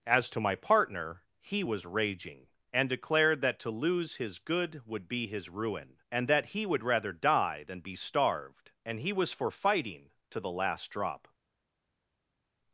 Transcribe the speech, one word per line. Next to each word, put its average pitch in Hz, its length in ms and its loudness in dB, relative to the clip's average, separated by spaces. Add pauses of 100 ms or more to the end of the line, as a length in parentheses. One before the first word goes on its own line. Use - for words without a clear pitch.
As 120 260 4
to - 80 -2
my 101 160 2
partner, 92 680 0 (160)
he 202 240 -4
was 110 240 -2
raging, 87 600 -2 (260)
and 131 160 2
declared 156 520 2
that 127 200 0
to 117 100 -4
lose 160 440 0
his 104 240 -6
good 160 460 -2
would 107 240 -6
be 123 180 -2
his 98 220 -6
ruin, 87 480 -6 (140)
and 123 180 0
that 147 180 4
he 214 180 -4
would 151 180 0
rather 110 300 2
die 85 520 2
than 90 140 -10
be 92 160 -10
starved, 85 760 0 (140)
and 113 140 -4
he 170 120 -4
was 185 200 0
for 120 200 -2
fighting 113 600 -2 (200)
to 113 100 -4
the 92 100 -4
last 90 400 -2
drop. 90 380 -4 (1500)